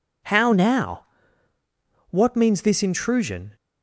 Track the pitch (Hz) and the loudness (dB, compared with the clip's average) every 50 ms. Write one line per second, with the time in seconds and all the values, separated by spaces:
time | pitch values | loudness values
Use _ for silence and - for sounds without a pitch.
0 | _ _ _ _ _ - 202 208 233 240 226 180 180 226 262 254 135 92 87 - | _ _ _ _ _ -2 -2 0 2 2 4 4 4 2 2 0 -2 -6 -8 -14
1 | _ _ _ _ _ _ _ _ _ _ _ _ _ _ _ _ _ _ _ _ | _ _ _ _ _ _ _ _ _ _ _ _ _ _ _ _ _ _ _ _
2 | _ _ - 175 226 247 240 233 226 226 208 175 - 214 202 - 208 190 175 - | _ _ 0 0 0 0 2 2 2 2 2 2 0 0 0 0 -2 -4 -4 -4
3 | - - 247 254 202 117 98 87 92 104 - _ _ _ _ _ | -4 -2 -2 -2 -2 -4 -8 -10 -12 -16 -20 _ _ _ _ _